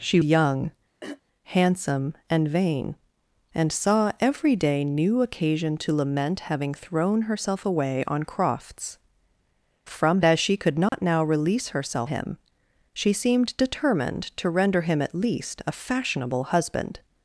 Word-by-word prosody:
She 180 - +4
young, 155 -1 +3 0.7
handsome 180 -6 +1 0.2
and 160 -2 +2
vain; 160 -5 -1 0.6
and 160 -1 +1
saw 210 +3 +3
every 275 +2 +2
day 145 -4 +1
new 160 - +1
occasion 155 -8 -1
to 155 0 -2
lament 145 +5 -2
having 145 -2 -2
thrown 175 +9 -1
herself 210 -3 -3
away 135 -8 0
on 150 +1 -2
Crofts: - - -4 0.9
from 160 +4 +2
as 165 -1 +6
she 195 +4 +2
could 165 -4 0
not 200 +5 +1
now 165 -2 +2
release 155 +9 +1
herself 135 -4 -4
him, - - -6 0.6
she 205 - +1
seemed 245 +2 +1
determined 260 0 -1
to 180 - -1
render 185 +1 +3
him 165 -4 0
at - - -5
least 195 +8 -3
a - - 0
fashionable 135 - -3
husband. 170 +1 -2
165 Hz, 135 wpm, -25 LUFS, 150-200 Hz, 0.9 s, as